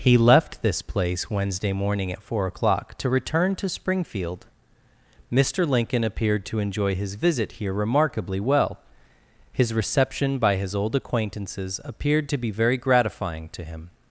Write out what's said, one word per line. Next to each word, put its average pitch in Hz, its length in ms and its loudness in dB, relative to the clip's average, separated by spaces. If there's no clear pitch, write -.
"He 123 140 6
left 120 460 4
this 101 180 0
place 90 480 -2
Wednesday 98 440 -2
morning 98 380 -2
at - 120 -10
four 101 240 -2
o'clock - 500 -2
to 131 120 -4
return 160 480 0
to 190 120 -4
Springfield... 98 760 -4
Mister 135 340 2
Lincoln 123 400 2
appeared 107 440 0
to 110 100 -4
enjoy 101 380 0
his 98 180 -4
visit 123 460 0
here 101 120 -2
remarkably 104 680 0
well. 123 400 0
His 113 220 2
reception 135 640 0
by 107 160 4
his 95 180 -2
old 104 220 -2
acquaintances 104 920 -4
appeared 147 440 -2
to 139 100 -2
be 120 100 -2
very 113 280 2
gratifying 104 760 0
to - 120 -10
him. 80 280 -10